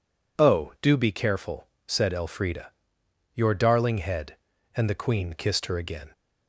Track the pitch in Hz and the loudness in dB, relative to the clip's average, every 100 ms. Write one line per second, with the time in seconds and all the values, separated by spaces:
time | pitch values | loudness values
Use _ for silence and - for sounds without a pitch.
0 | _ _ _ - 151 90 73 _ 143 143 | _ _ _ 4 6 6 0 _ 2 4
1 | 113 - 113 98 - - _ _ - - | 2 0 -2 -2 -6 -12 _ _ -8 -2
2 | 101 87 82 - 95 82 - _ _ _ | 0 0 -6 -4 -4 -4 -12 _ _ _
3 | _ _ _ - 110 98 117 120 120 110 | _ _ _ -2 0 2 4 4 2 -2
4 | 90 85 76 - _ _ _ - 110 101 | -2 -6 -6 -18 _ _ _ -2 -2 -2
5 | - 110 85 80 107 - - 90 82 78 | -2 -2 -4 -4 -4 -4 -4 -6 -6 -10
6 | 71 _ _ _ | -12 _ _ _